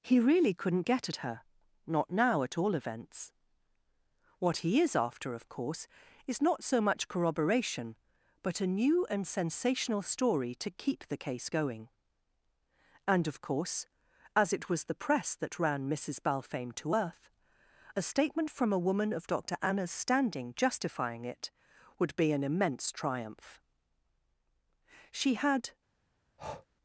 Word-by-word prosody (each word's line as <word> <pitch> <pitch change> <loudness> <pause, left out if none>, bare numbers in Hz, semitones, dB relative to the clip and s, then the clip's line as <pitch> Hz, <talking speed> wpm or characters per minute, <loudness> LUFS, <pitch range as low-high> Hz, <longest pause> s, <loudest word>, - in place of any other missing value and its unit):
He 255 0 +6
really 290 - +6
couldn't 180 0 0
get 245 -6 +2
at 165 - -4
her 115 -3 -6 0.4
not 155 +1 0
now, 220 - +4
at 125 - -6
all 185 +2 +2
events; 115 -5 -8 1.1
what 175 -3 +2
he 180 - +3
is 335 -4 +3
after, 120 +2 -1
of 115 - -12
course, 145 +5 -6 0.4
is 255 - -2
not 330 +3 +3
so 250 -3 +2
much 200 -3 +2
corroboration, 165 - +1 0.5
but 190 +1 -2
a 190 - +2
new 275 - +3
and 200 -2 -2
sensational 205 +5 0
story 150 - +1
to 205 - -5
keep 275 +9 -4
the 145 - -4
case 125 -3 -5
going. 130 -9 -2 1.2
And, 185 -4 +4
of 135 -6 -5
course, 150 +6 -2 0.5
as 210 -1 +6
it - - -2
was 175 -4 0
the - - -6
press 295 -1 +2
that - - -6
ran 145 -4 +1
Missus 150 -2 -3
Balfame 125 -3 -3
to 155 - -3
earth, 210 -6 -1 0.7
a - - +1
statement 310 +3 +1
from 245 -9 +1
a 180 -2 +1
woman 205 +3 +2
of 165 - -6
Doctor 175 - -2
Anna's 190 -2 0
standing 215 - 0
justifying 125 - -1
it 125 - -7 0.5
would - - 0
be 155 -2 +4
an 145 -1 +1
immense 155 -1 +1
triumph." 125 -7 -6 1.5
She 265 -4 +2
had 275 +1 +1
175 Hz, 145 wpm, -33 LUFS, 140-235 Hz, 1.5 s, He